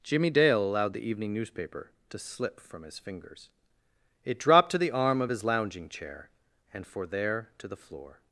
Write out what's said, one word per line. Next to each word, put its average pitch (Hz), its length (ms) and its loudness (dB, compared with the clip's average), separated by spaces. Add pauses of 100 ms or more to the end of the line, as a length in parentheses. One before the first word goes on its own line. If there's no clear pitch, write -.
Jimmie 160 260 2
Dale 143 340 6
allowed 101 300 0
the 110 140 -6
evening 107 260 -4
newspaper 95 580 -8 (180)
to - 80 -12
slip - 420 -8
from - 240 -16
his 80 160 -16
fingers. - 500 -14 (760)
It 123 160 -6
dropped 170 320 8
to 185 60 0
the 175 140 0
arm 131 300 2
of 127 80 0
his 113 160 -4
lounging 104 440 -2
chair, 73 420 -14 (420)
and 95 140 -10
for 95 200 -8
there 104 520 -4
to 104 100 -12
the 95 80 -10
floor. 71 440 -16 (120)